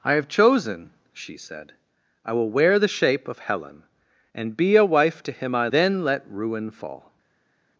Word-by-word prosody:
"I 140 - +1
have 150 -1 0
chosen," 205 - +2 0.2
she - - -14
said; 75 -1 -16 0.5
"I 115 - -6
will 115 -1 -1
wear 195 - +4
the 210 - +3
shape 140 -7 -1
of - - -10
Helen, 75 +3 -8 0.5
and 110 -1 -9
be 190 +5 +3
a 215 - +8
wife 160 -3 +2
to 145 - -8
him 130 -1 -8
I 120 -1 0
then 185 +7 +2
let 140 -2 -2
ruin 110 +2 -7
fall. - - -16
135 Hz, 175 wpm, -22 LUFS, 110-175 Hz, 0.5 s, a